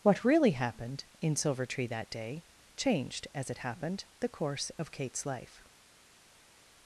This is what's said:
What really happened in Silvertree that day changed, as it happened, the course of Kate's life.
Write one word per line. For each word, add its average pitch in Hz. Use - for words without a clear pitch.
What 202
really 277
happened 123
in 156
Silvertree 127
that 113
day 120
changed, -
as 135
it 123
happened, 165
the 240
course 143
of 160
Kate's -
life. -